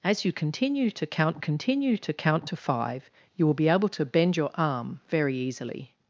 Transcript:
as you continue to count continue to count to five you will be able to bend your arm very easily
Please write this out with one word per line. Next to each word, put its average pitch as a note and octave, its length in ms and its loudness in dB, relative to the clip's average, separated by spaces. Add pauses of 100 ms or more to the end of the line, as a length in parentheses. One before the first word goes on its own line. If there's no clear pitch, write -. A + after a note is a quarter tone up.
as G3+ 220 0
you F3+ 60 4
continue C4 580 0
to - 160 -4
count - 380 0
continue B3+ 580 0
to - 160 -6
count D#3 380 0
to F3+ 80 -6
five A#2+ 560 -4 (240)
you E3+ 100 4
will D3+ 80 4
be D#3 140 2
able F#3+ 220 4
to D#3 160 -2
bend E3+ 300 2
your D3+ 200 0
arm C3 520 -2
very C#3+ 300 0
easily B2+ 560 -6 (160)